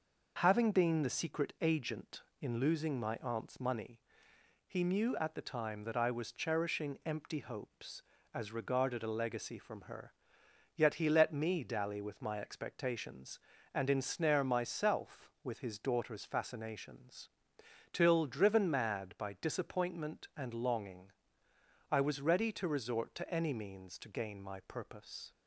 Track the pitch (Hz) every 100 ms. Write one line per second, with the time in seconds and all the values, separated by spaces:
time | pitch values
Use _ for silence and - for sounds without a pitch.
0 | _ _ _ - 175 196 233 196 170 160
1 | 135 - 143 - 139 - 165 160 117 117
2 | - - - _ 131 120 143 160 156 135
3 | 110 113 135 117 127 - 123 120 101 117
4 | _ _ - - _ _ _ 180 175 190
5 | 233 262 160 - - 123 110 104 107 113
6 | 120 120 117 - - 160 170 - 147 139
7 | - 156 - 151 123 113 - _ - -
8 | _ _ _ 139 104 113 107 127 131 120
9 | 113 110 117 123 - 110 - 107 - 113
10 | 113 _ _ _ - _ _ - 151 -
11 | 156 156 160 147 160 185 107 110 101 104
12 | 101 - 117 104 107 - 117 - 131 117
13 | 123 131 135 - _ - - - 135 135
14 | 127 - 160 147 135 123 120 - 214 151
15 | 110 - - _ 139 113 123 104 139 120
16 | 110 107 - 123 113 110 110 107 - 123
17 | 127 - - _ _ - - - - -
18 | 170 170 147 123 202 214 190 143 113 98
19 | 95 - 104 101 156 - 165 - 180 175
20 | 151 156 - 160 127 117 123 117 98 92
21 | 95 _ _ _ _ _ _ _ _ 143
22 | 139 139 143 185 226 - 170 143 117 113
23 | 113 - - 165 165 120 104 95 92 -
24 | - 123 110 101 98 98 - 123 107 110
25 | - - - _